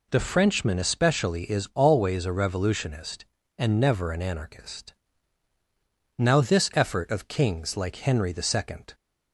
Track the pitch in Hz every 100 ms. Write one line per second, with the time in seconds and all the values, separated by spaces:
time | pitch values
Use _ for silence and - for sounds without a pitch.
0 | _ 127 - 180 202 - 113 90 90 -
1 | 165 - 95 85 - 101 98 - 143 147
2 | 95 92 90 90 98 92 104 107 85 76
3 | - - - _ _ - 117 107 139 104
4 | 85 82 92 82 76 - - - - _
5 | _ _ _ _ _ _ _ _ _ _
6 | _ - 120 139 117 196 - - 127 95
7 | 85 104 - - 127 82 82 104 90 -
8 | - 123 92 87 - 110 - 82 - -
9 | _ _ _